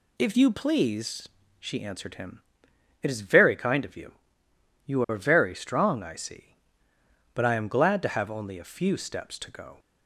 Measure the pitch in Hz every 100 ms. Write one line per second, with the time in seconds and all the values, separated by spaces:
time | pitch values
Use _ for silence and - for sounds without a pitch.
0 | _ - 233 240 269 202 285 311 131 104
1 | 113 - - _ _ _ - 127 104 95
2 | 98 - 92 107 _ _ _ _ _ _
3 | 147 120 101 160 175 98 120 139 104 -
4 | 76 _ _ _ _ _ _ _ - 135
5 | 120 107 113 165 101 90 - 131 202 123
6 | 85 80 - - _ _ _ _ _ _
7 | _ _ _ - 120 113 107 120 170 202
8 | - - 101 110 101 92 85 - 185 165
9 | - 92 - - - - 78 69 _ _